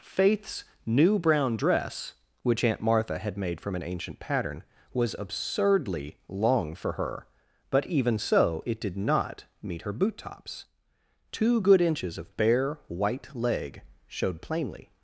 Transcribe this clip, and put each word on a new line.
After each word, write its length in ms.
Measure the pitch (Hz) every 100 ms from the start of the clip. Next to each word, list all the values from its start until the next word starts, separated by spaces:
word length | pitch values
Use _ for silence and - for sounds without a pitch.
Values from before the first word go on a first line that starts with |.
Faith's 600 | - - 190 214 - - - _
new 340 | - 120 175 208
brown 360 | 165 151 131
dress, 600 | 110 147 135 - - - _ _ _
which 200 | 123 117
Aunt 180 | 120 104
Martha 380 | 113 113 110 78
had 180 | 104 98
made 240 | 92 85
from 140 | 104
an 80 | 92
ancient 360 | 78 90 - 78
pattern, 440 | - 139 90 71 - _ _
was 220 | 123 120 -
absurdly 1000 | 95 - - - 202 196 113 82 71 - -
long 480 | 95 110 127 78
for 180 | 85 98
her, 340 | - 73 53 - _ _ _ _
but 160 | 135
even 320 | - 160 120 107
so 440 | - 208 101 82
it 160 | - 110
did 160 | 104 95
not 480 | 107 147 - - - _
meet 220 | 104 85
her 100 | 104
boot 240 | 107 214 -
tops. 480 | - - - - - _ _ _ _ _ _
Two 300 | - 226 233
good 220 | 190 185
inches 360 | 170 156 90 82
of 180 | 85 -
bare 420 | 110 120 135 151 _
white 480 | 87 101 131 -
leg 480 | 127 120 87 76 78 - - _
showed 340 | - 98 85
plainly. 480 | - 160 123 - - _